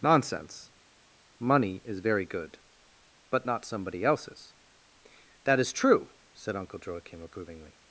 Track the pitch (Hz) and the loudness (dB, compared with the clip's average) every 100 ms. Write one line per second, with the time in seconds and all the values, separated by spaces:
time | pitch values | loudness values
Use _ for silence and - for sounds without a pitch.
0 | 147 160 - 85 - - - _ _ _ | 6 4 4 -8 -10 -18 -20 _ _ _
1 | _ _ _ _ 120 139 104 95 117 95 | _ _ _ _ 2 4 2 -4 -8 -4
2 | 107 104 90 92 78 - _ _ _ _ | 0 0 -2 -6 -8 -16 _ _ _ _
3 | _ _ _ 131 - 117 - 110 92 87 | _ _ _ -2 0 -4 -4 -8 -6 0
4 | 117 151 - - - _ _ _ _ _ | 0 0 -4 -18 -20 _ _ _ _ _
5 | - - - _ 135 135 127 - 269 190 | -20 -20 -20 _ 2 2 2 2 4 4
6 | - - _ - - 98 92 92 95 85 | 2 -20 _ -12 -8 -6 -8 -12 -10 -12
7 | - 85 82 98 85 82 78 _ _ | -12 -18 -16 -14 -14 -16 -20 _ _